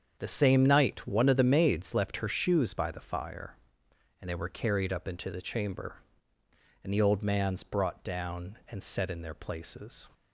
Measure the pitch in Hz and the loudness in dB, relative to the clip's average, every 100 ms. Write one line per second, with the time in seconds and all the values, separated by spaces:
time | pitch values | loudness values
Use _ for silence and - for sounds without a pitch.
0 | _ _ 104 - 139 131 131 143 131 - | _ _ 0 4 6 6 6 6 4 -2
1 | - 101 131 127 127 143 165 87 - 113 | -2 2 4 4 4 4 4 2 0 -2
2 | 98 - 104 - - 170 113 - 80 - | -2 -4 -4 -2 2 2 2 -2 -6 -6
3 | - 78 80 - - - _ _ _ _ | -6 -6 -6 -10 -14 -16 _ _ _ _
4 | _ _ 90 87 90 - 110 101 95 90 | _ _ -8 -6 -6 -4 -2 0 -2 -4
5 | - 90 98 92 - 117 104 92 - - | -6 -8 -8 -8 -6 -4 -4 -6 -10 -12
6 | _ _ _ _ _ _ _ _ - 101 | _ _ _ _ _ _ _ _ -4 2
7 | 101 101 104 101 98 92 - 101 92 - | 2 2 0 0 0 -2 -4 -2 -2 -4
8 | - 90 87 87 92 107 - 104 - - | -6 -4 -4 -6 -10 -14 -12 -6 -4 -2
9 | 90 85 82 80 - 82 82 - 104 - | -4 -6 -8 -10 -8 -6 -6 -8 -10 -12
10 | - _ _ | -12 _ _